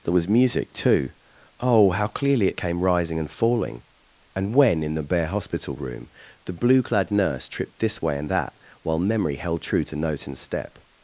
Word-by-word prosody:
There 85 Hz, -, -1 dB
was 90 Hz, -1 st, +2 dB
music, 120 Hz, +4 st, +3 dB
too! 65 Hz, -, +2 dB, 0.5 s
Oh! 115 Hz, -6 st, +5 dB
how 105 Hz, +3 st, 0 dB
clearly 135 Hz, -3 st, +1 dB
it -, -, -3 dB
came 85 Hz, 0 st, -3 dB
rising 85 Hz, -3 st, +1 dB
and 80 Hz, -2 st, -5 dB
falling; 115 Hz, -, -1 dB, 0.5 s
and 100 Hz, +4 st, -3 dB
when, 125 Hz, -, +5 dB
in 75 Hz, 0 st, -3 dB
the 80 Hz, -, -2 dB
bare 85 Hz, +2 st, 0 dB
hospital 95 Hz, -6 st, -3 dB
room, 65 Hz, -3 st, -9 dB, 0.4 s
the 90 Hz, -, -6 dB
blue 125 Hz, +8 st, +4 dB
clad 105 Hz, -5 st, -1 dB
nurse 95 Hz, -11 st, +1 dB
tripped -, -, -7 dB
this -, -, 0 dB
way 70 Hz, -, -1 dB
and 75 Hz, +1 st, -6 dB
that, -, -, -2 dB, 0.3 s
while 80 Hz, 0 st, -1 dB
memory 95 Hz, -7 st, 0 dB
held 85 Hz, +3 st, -4 dB
true -, -, 0 dB
to 80 Hz, -, -8 dB
note 75 Hz, -2 st, -2 dB
and 70 Hz, -1 st, -6 dB
step! -, -, -3 dB
90 Hz, 195 wpm, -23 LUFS, 80-110 Hz, 0.5 s, Oh